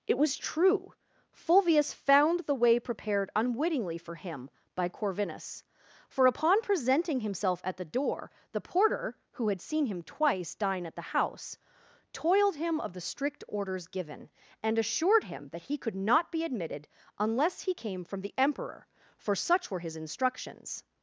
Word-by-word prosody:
It -, -, +3 dB
was 285 Hz, 0 st, +3 dB
true. 375 Hz, +3 st, +2 dB, 0.4 s
Fulvius 335 Hz, -4 st, +4 dB
found 295 Hz, +5 st, +5 dB
the 290 Hz, -4 st, 0 dB
way 240 Hz, -2 st, +5 dB
prepared 210 Hz, -4 st, -2 dB
unwittingly 240 Hz, -, 0 dB
for 170 Hz, 0 st, -10 dB
him 160 Hz, -6 st, -8 dB, 0.2 s
by 180 Hz, -1 st, -1 dB
Corvinus; 205 Hz, +1 st, -4 dB, 0.5 s
for 260 Hz, -, +3 dB
upon 315 Hz, -, +5 dB
presenting 315 Hz, -, +2 dB
himself 195 Hz, -4 st, -1 dB
at 185 Hz, 0 st, -4 dB
the 185 Hz, -, -6 dB
door 255 Hz, -, -2 dB, 0.2 s
the -, -, -2 dB
porter, 400 Hz, +5 st, +1 dB, 0.2 s
who 230 Hz, -5 st, -1 dB
had 195 Hz, -3 st, -2 dB
seen 310 Hz, -1 st, 0 dB
him 195 Hz, -8 st, -4 dB
twice 185 Hz, -, 0 dB
dine 190 Hz, -4 st, -1 dB
at 165 Hz, -, -13 dB
the -, -, -9 dB
house, -, -, -1 dB, 0.5 s
toiled 395 Hz, +3 st, +3 dB
him 320 Hz, +1 st, -1 dB
of -, -, -5 dB
the 180 Hz, -, -8 dB
strict 285 Hz, -, -4 dB
orders 190 Hz, -3 st, -4 dB
given, 170 Hz, -4 st, -8 dB, 0.3 s
and 220 Hz, +1 st, +2 dB
assured 340 Hz, -, +4 dB
him 140 Hz, +1 st, -10 dB
that 170 Hz, -, -11 dB
he 290 Hz, -, 0 dB
could 225 Hz, -5 st, -4 dB
not 220 Hz, -, +3 dB
be 325 Hz, -1 st, -1 dB
admitted 170 Hz, -, -4 dB, 0.3 s
unless 245 Hz, -, +1 dB
he 370 Hz, -, 0 dB
came 190 Hz, -, -6 dB
from 195 Hz, +2 st, -6 dB
the 200 Hz, -, -7 dB
emperor, 290 Hz, -, 0 dB, 0.3 s
for 205 Hz, -, -1 dB
such 355 Hz, -, +2 dB
were 185 Hz, -3 st, -4 dB
his 165 Hz, -2 st, -6 dB
instructions. 160 Hz, +12 st, -4 dB
235 Hz, 165 wpm, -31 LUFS, 185-310 Hz, 0.5 s, found